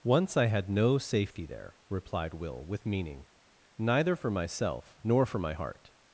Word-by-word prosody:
"Once 130 +11 +4
I 120 - +6
had 100 -3 0
no 110 +7 +5
safety 105 -10 -1
there," - - -14
replied 90 -4 -4
Will, 80 -6 -9
with 100 +5 -7
meaning, 85 -10 -4 0.5
"neither 140 +11 +3
for 130 -8 -3
myself 85 -4 -3
nor 120 +4 +5
for 120 - -4
my 80 -5 -2
heart. 80 - -9
100 Hz, 165 wpm, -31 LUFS, 85-120 Hz, 0.5 s, I